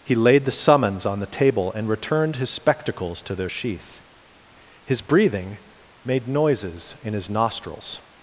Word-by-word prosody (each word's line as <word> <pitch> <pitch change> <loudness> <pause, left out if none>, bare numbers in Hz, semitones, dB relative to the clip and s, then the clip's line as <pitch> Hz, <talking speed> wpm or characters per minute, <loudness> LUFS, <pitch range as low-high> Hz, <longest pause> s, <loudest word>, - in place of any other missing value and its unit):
He 130 - +1
laid 125 +4 +6
the 130 - 0
summons 105 -13 +4
on 100 0 -2
the 100 - -4
table, 100 -7 +1
and 110 0 -5
returned 155 +8 -1
his 130 -1 -2
spectacles 85 -2 -1
to 100 - -6
their 95 -1 -5
sheath. - - -7 0.8
His - - -1
breathing 100 +1 +1 0.5
made 130 -1 -2
noises 130 - -1
in 105 -2 -6
his 100 -2 -4
nostrils. 110 +1 -3
110 Hz, 155 wpm, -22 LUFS, 100-130 Hz, 0.8 s, laid